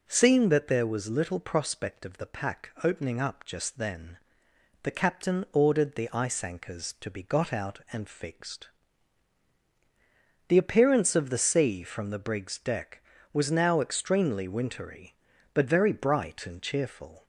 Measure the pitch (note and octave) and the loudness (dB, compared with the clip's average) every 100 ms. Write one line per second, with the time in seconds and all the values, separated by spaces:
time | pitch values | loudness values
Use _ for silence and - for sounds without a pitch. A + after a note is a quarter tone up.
0 | _ - A#3+ B3+ A3 D3 - B2+ A#2 A2 | _ 4 6 6 6 2 2 0 0 -2
1 | G2 A#2+ E3 F#3 - D#3+ C3+ - F#2+ _ | -2 -4 -2 -4 -2 -2 -2 -6 -6 _
2 | F#2 F2+ G#2 - C3+ - - - E3 F3+ | -16 -12 -12 -6 -6 -6 -16 -4 -2 -2
3 | C3+ A#2+ C3+ - - F2 - - A2 E2+ | -4 -2 -4 -6 -12 -8 -8 -4 -6 -6
4 | E2 E2+ _ _ _ _ _ _ - - | -14 -18 _ _ _ _ _ _ -8 -2
5 | F#3 - - F#3 G3 D3 D3 D3+ C#3+ B2 | -2 0 -4 -2 0 4 4 4 0 -2
6 | A2+ A#2 B2 - F2+ F2 - F2+ - - | -4 -2 -4 -4 -8 -10 -12 -10 -12 -10
7 | A2 F#2+ F2+ D3 E3+ A2+ G2 - - A2 | -12 -12 -2 -2 0 -4 -6 -10 -12 -10
8 | G#2 - E2+ - - - - _ _ _ | -10 -12 -14 -12 -16 -16 -18 _ _ _
9 | _ _ _ _ _ _ _ _ _ _ | _ _ _ _ _ _ _ _ _ _
10 | _ _ _ _ _ F3+ F3+ G#3 C4 C4 | _ _ _ _ _ 4 6 6 8 6
11 | F3 E3+ C3+ B2 - E3 C#3+ F#2 E2+ - | 4 0 0 -2 2 4 4 0 -8 -8
12 | G2+ G#2 G#2+ G#2+ F#2 - - G#2+ - - | -6 -6 -4 -6 -6 -8 -4 -4 -6 -20
13 | _ - _ D3 C#3+ E3 E3+ E3 B2 - | _ -20 _ -2 0 2 2 2 0 -4
14 | - F#3+ E3+ G2 F#2 G#2+ B2+ - E2+ - | 0 2 2 0 -4 -4 -4 -6 -14 -14
15 | F2 _ _ _ _ - B2+ E3 G#3 - | -20 _ _ _ _ -2 2 2 2 0
16 | C3+ D3 E2+ - - F2 - C#3 C3 - | 0 0 -2 -10 -12 -10 -6 -4 -4 -10
17 | D2+ D#2 | -18 -18